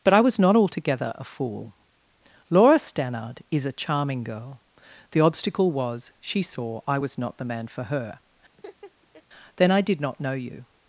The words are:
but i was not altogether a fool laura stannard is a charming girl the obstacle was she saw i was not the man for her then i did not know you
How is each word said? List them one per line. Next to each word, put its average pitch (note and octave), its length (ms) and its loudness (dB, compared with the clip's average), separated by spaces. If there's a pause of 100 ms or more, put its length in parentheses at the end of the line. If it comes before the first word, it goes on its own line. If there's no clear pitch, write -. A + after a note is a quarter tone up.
but F#3 100 6
i G#3 80 8
was B3 180 2
not F#3+ 160 6
altogether C#3+ 600 0
a - 60 -12
fool G#2+ 520 -8 (760)
laura A#3+ 300 8
stannard A#2+ 720 -6
is C#3+ 140 0
a C3 80 -4
charming C#3+ 500 -4
girl A#2 380 -12 (480)
the D#3+ 120 2
obstacle F3 500 2
was B2 480 -6
she - 240 -4
saw A#2 440 -8
i C#3 120 0
was C#3 180 -4
not B2 220 -6
the C3 80 -6
man A#2 220 -6
for - 160 -10
her A#2+ 360 -8 (1400)
then F#3 120 4
i G3 120 2
did F#3+ 180 -2
not C#3+ 220 -6
know C3+ 100 -4
you B2+ 320 -10 (240)